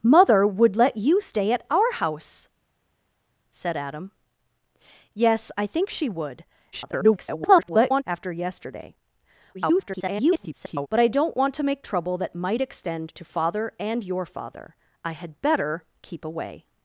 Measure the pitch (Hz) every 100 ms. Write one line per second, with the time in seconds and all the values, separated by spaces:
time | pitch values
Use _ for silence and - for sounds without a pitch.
0 | 226 311 392 202 202 190 233 196 254 220
1 | 220 381 - 214 196 247 - 320 466 -
2 | 170 156 - - - _ _ _ _ _
3 | _ _ _ _ _ - 175 156 143 151
4 | 190 _ _ _ _ _ _ _ _ -
5 | _ 202 226 226 - - 208 311 403 -
6 | 277 165 147 131 - _ _ - 135 139
7 | 190 208 - 165 - 370 - 170 247 269
8 | 220 175 185 170 175 - 127 85 80 -
9 | _ _ _ _ _ 190 165 180 - 156
10 | 180 202 277 330 - - - 143 143 220
11 | 240 233 320 - 269 269 277 277 - 185
12 | 170 180 180 175 180 233 262 - 170 165
13 | 160 - 165 170 165 202 220 - 208 233
14 | 185 180 175 - 117 - - _ _ _
15 | 165 160 170 147 294 294 151 165 _ _
16 | - 170 160 165 101 78 _ _